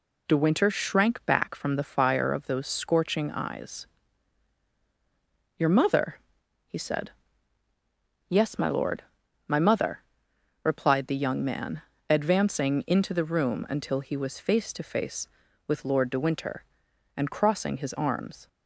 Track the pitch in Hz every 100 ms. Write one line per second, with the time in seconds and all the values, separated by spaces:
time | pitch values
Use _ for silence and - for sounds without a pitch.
0 | _ _ - 151 156 160 208 - - 190
1 | 214 233 - 143 - - 143 139 143 -
2 | 131 131 131 139 - 131 139 - - 165
3 | 160 160 147 - - - - - - _
4 | _ _ _ _ _ _ _ _ _ _
5 | _ _ _ _ _ _ 160 196 381 -
6 | - - _ _ _ _ _ 170 - -
7 | - _ _ _ _ _ _ _ _ _
8 | _ _ _ 185 220 - 160 - - -
9 | - _ _ _ - 147 175 220 82 -
10 | _ _ _ _ _ _ 156 - 151 135
11 | 135 139 135 135 135 - - 156 - _
12 | _ 151 147 185 202 - 139 143 - 190
13 | 185 175 156 165 131 - - 147 - 135
14 | 139 139 135 - - 220 - - - -
15 | - - - _ _ _ - 151 135 135
16 | 127 131 160 156 - - _ _ _ _
17 | _ - 143 - 208 208 147 139 139 -
18 | 151 - - - - _